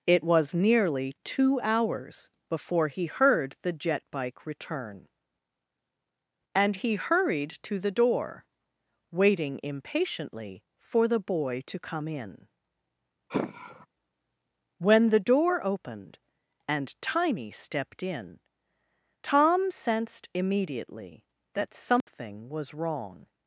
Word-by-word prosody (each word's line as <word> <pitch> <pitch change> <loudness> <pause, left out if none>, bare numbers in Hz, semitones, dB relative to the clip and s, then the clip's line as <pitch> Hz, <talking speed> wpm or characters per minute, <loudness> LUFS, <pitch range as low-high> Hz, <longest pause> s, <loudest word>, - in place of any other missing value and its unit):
It 175 -1 +6
was 165 -2 +3
nearly 175 - +3
two 265 0 +2
hours 220 0 -1 0.2
before 165 0 0
he 175 +5 -4
heard 165 - +3
the 180 - -1
jet 165 0 -2
bike 130 -3 -6
return 135 - -9 1.5
and 200 0 +3
he 220 +2 0
hurried 195 - +1
to 205 -2 -4
the 205 +2 -1
door, 235 +4 +1 0.6
waiting 175 -6 +3
impatiently 140 - -4 0.2
for 230 0 +2
the 230 0 +2
boy 155 - -3
to 185 - -8
come 160 -2 -7
in. 130 -11 -9 2.3
When 220 +5 +7
the 215 0 +6
door 310 - +4
opened 125 - -6 0.5
and 145 -2 -2
Tiny 310 - 0
stepped 145 +2 -6
in, 185 0 -7 0.8
Tom 330 +7 +5
sensed 230 -9 -3
immediately 190 +1 -4 0.3
that - - -3
something 120 - -2
was 150 -3 -6
wrong. 150 - -6
175 Hz, 105 wpm, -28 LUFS, 145-225 Hz, 2.3 s, When